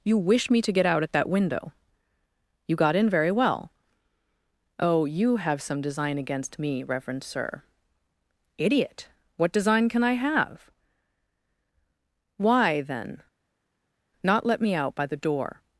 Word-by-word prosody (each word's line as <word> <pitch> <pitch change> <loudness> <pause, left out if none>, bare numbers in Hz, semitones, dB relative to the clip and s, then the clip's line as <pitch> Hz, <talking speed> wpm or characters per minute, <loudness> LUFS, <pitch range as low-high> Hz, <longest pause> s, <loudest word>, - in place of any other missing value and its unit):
"You 220 +1 +3
wish 215 +5 +3
me 235 -2 +5
to 215 - 0
get 190 -2 +3
out 165 -3 +3
at 160 - -5
that - - +1
window?" 190 -1 -1 0.9
"You 165 - +1
got 160 0 +3
in 210 +4 +4
very 175 -4 +2
well." 250 +6 0 1.1
"Oh, 170 -2 +3
you 205 +12 +1
have 155 -10 -2
some 145 0 -5
design 145 0 -3
against 135 -1 -6
me, 145 -4 -4
reverend 130 0 -6
sir." - - -7 0.9
"Idiot! - - 0 0.3
what 170 +1 +2
design 220 +3 +3
can 235 +1 +1
I 245 +1 +3
have?" 285 +5 -1 1.7
"Why, 215 -8 +4
then, 130 -7 -9 1.0
not 205 +5 +2
let 225 -1 +1
me 205 -5 +1
out 140 -4 -2
by 145 0 -3
the 150 - -5
door?" 145 -4 -4
170 Hz, 145 wpm, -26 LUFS, 145-220 Hz, 1.7 s, me